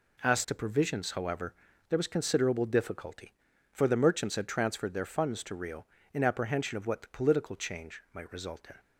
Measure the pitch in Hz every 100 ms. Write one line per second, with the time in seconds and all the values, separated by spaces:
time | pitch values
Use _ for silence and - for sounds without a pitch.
0 | _ _ 127 123 - 117 113 117 165 110
1 | 90 - 90 87 87 _ _ _ _ -
2 | 175 175 - 147 131 117 117 117 - 98
3 | 85 - - _ _ _ _ - 135 120
4 | 147 175 107 107 98 - 113 - 104 92
5 | 92 - 156 107 - 90 87 80 - _
6 | _ 139 131 - 117 139 - 107 107 110
7 | - - 127 151 - 95 - 85 82 -
8 | _ 85 82 90 90 80 - - _